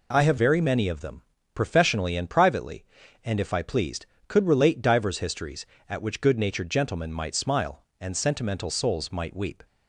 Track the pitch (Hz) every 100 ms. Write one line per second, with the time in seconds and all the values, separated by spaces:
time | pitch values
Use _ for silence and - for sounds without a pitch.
0 | _ 131 147 135 117 160 156 127 98 78
1 | 73 60 _ _ _ - 110 160 170 107
2 | 90 87 87 - 180 107 64 - _ _
3 | - _ - 107 - 90 85 127 78 62
4 | - _ _ 208 190 139 151 127 120 117
5 | 101 90 87 - 80 67 - _ _ 95
6 | 107 - 139 120 101 - 87 135 139 87
7 | 80 80 78 - - 139 73 71 _ _
8 | 92 87 143 147 110 95 85 - 127 85
9 | - 90 85 92 98 - - _